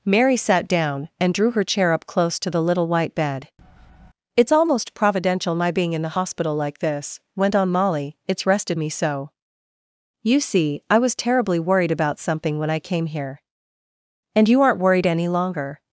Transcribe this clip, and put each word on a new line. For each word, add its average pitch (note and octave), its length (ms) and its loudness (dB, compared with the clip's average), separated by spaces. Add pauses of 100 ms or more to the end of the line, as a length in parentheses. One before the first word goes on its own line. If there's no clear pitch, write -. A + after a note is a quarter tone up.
Mary A#3+ 300 4
sat F#3+ 320 0
down D3+ 420 -2 (100)
and F3+ 140 2
drew G#3+ 180 0
her A3 120 0
chair F#3 300 0
up D#3+ 140 -4
close E3+ 320 -2
to - 100 -6
the E3 140 0
little F3 240 0
white E3 260 -2
bed. C#3 360 -4 (840)
"It's A#3+ 160 4
almost D#4 440 2
providential F#3 580 0
my F3 160 0
being E3+ 240 0
in D#3+ 80 -2
the D#3+ 160 -4
hospital E3+ 400 -4
like D3 240 -4
this," D3 400 -6 (160)
went G3 180 0
on F#3+ 160 2
Molly, F3 560 -2
"it's - 220 -2
rested F#3+ 320 0
me D#3 140 -4
so. C#3+ 400 -4 (920)
You B3 180 2
see, D#3 520 0
I G#3+ 80 4
was B3 160 0
terribly A3+ 440 0
worried F3 320 0
about D3+ 280 -2
something D#3 400 -4
when D3+ 100 -2
I D#3+ 100 -2
came E3 280 -4
here." C#3+ 340 -8 (960)
"And A3 120 6
you B3 140 6
aren't B3+ 180 4
worried F#3 280 2
any E3+ 200 0
longer?" F3 520 -4 (160)